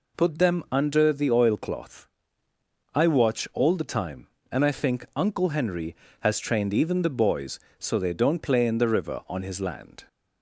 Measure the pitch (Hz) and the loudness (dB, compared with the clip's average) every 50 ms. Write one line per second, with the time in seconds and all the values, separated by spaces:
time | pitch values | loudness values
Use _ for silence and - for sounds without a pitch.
0 | _ _ _ - 175 175 147 160 180 175 175 175 - _ 131 135 147 151 139 151 | _ _ _ 0 0 0 4 2 2 2 2 0 -2 _ 0 0 0 2 4 4
1 | 156 156 147 139 147 139 117 120 123 117 107 - - - 85 64 - - - - | 4 4 2 2 0 2 4 4 4 4 2 0 -4 -6 -6 -6 -8 -16 -20 -20
2 | - _ _ _ _ _ _ _ _ _ _ _ _ _ _ _ _ _ _ 143 | -20 _ _ _ _ _ _ _ _ _ _ _ _ _ _ _ _ _ _ 2
3 | 165 170 156 131 117 110 110 - - - _ - 127 156 190 170 147 - - 120 | 2 4 4 4 4 4 2 -2 -10 -10 _ 0 0 0 2 0 -4 -4 -2 -4
4 | 92 82 71 64 62 _ _ _ _ _ - 127 143 147 139 - - 135 123 123 | -4 -4 -8 -12 -16 _ _ _ _ _ -2 0 0 0 0 -2 -2 -2 -2 -4
5 | - _ _ 139 170 214 208 - 180 170 143 151 127 104 90 85 80 82 - _ | -8 _ _ -2 -2 -2 0 -2 -2 -2 0 -2 -2 -2 -4 -4 -6 -8 -10 _
6 | - - _ _ - 107 107 - - - 120 107 104 101 98 113 156 160 180 180 | -20 -20 _ _ -2 0 0 0 -4 -2 0 0 0 0 0 0 0 0 -2 -2
7 | 175 165 135 117 113 101 85 71 69 67 - - _ _ _ _ - - 123 104 | -2 -2 0 2 2 2 2 -2 -4 -10 -12 -14 _ _ _ _ -6 -4 -2 -2
8 | 92 87 85 82 117 139 165 170 - - 135 123 120 117 113 113 120 113 113 98 | 0 -2 0 0 0 0 0 -2 -2 0 2 2 2 2 2 0 2 2 2 0
9 | 82 78 67 58 - - 85 95 95 95 92 85 95 90 73 53 53 - - - | -2 -2 -8 -8 -8 -8 -6 -6 -6 -6 -6 -4 -4 -6 -6 -8 -14 -18 -20 -20
10 | - _ _ _ _ _ _ _ | -20 _ _ _ _ _ _ _